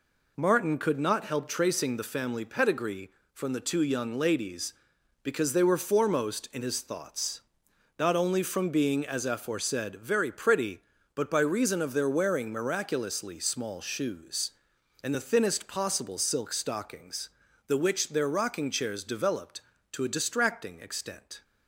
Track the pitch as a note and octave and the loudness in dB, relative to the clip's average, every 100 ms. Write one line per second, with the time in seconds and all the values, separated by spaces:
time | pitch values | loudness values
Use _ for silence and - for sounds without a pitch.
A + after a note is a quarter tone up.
0 | _ _ _ - E3+ A#3 F3 D3+ D#3+ C#3 | _ _ _ -2 4 4 4 0 2 2
1 | D#3 G#3+ - D3 C#3 - F3 F3 C#3 A#2 | 2 2 2 -2 -2 0 2 2 0 -2
2 | A2 C#3 B2+ A#2 A2 - B3+ C#3 A#2 F#2+ | -4 -4 -2 -4 -4 2 2 2 -4 -6
3 | F#2+ _ _ - C3+ B2+ - E3+ D3 B2 | -12 _ _ -8 -4 -4 0 2 2 2
4 | A#2 A#2+ D#3+ D3+ G2+ F2 - - _ _ | 0 0 2 2 0 -8 -10 -10 _ _
5 | _ _ C#3 C3+ D3 F3 F3+ F3+ - G3+ | _ _ -8 -2 2 6 6 4 4 4
6 | A3+ D3+ A2 - - C3 B2 - - F#2+ | 4 2 0 -4 -8 -6 -4 -4 -6 -10
7 | D2 - - - _ _ _ _ _ - | -8 -6 -6 -6 _ _ _ _ _ 0
8 | D#3+ F3 F3+ F#3+ F#3 F#3+ F#3 D3+ C#3+ C#3 | 2 4 4 2 0 0 2 4 4 2
9 | C#3 C3+ B2 A#2 - G#2 - B2+ G#2+ F#2+ | 0 -2 -2 -4 -4 -4 -2 -2 -4 -8
10 | A2+ G#3 D3+ - - G#3+ A2 F2 _ _ | -2 0 0 0 4 4 2 -4 _ _
11 | _ - C#3+ D#3 D3 G3+ A#3+ F#3 D3+ C3+ | _ -6 2 4 4 4 2 2 0 2
12 | C#3 C#3+ G3 E3 A2+ A2+ A#2+ F3+ G3 C#3 | 2 2 2 0 -2 -2 -2 -2 -2 -2
13 | G#2+ - G2+ E2+ - - A2+ F2+ - - | -2 -6 -8 -4 -4 -2 -6 -6 -6 -4
14 | C3+ F2 D#2+ - - _ _ _ _ _ | -4 -4 -8 -6 -6 _ _ _ _ _
15 | B2+ C#3 - A#3+ G#3+ F3+ - G3 G3 - | -4 -4 2 4 4 0 -4 -2 -2 -2
16 | G2+ F2+ - C#3 G#2+ - - A2 G2+ D#2+ | -4 -4 0 -2 -2 -4 -4 -4 -6 -14
17 | F2 - - _ _ _ _ C#3 F3+ G3 | -12 -10 -12 _ _ _ _ 2 2 0
18 | - D3+ C#3+ E3+ A#3 - C#3 - A#2 G2+ | 0 0 0 0 -2 -2 -4 -2 -2 -4
19 | F#2 A2+ F#3+ C#3+ F2 - _ _ _ - | -6 0 0 0 -6 -18 _ _ _ -4
20 | B2+ D#3 - A#3+ A#3 A3+ G2 E2+ - - | -2 -2 -2 2 0 0 -12 -12 -10 -8
21 | - F2 _ - _ _ | -8 -14 _ -20 _ _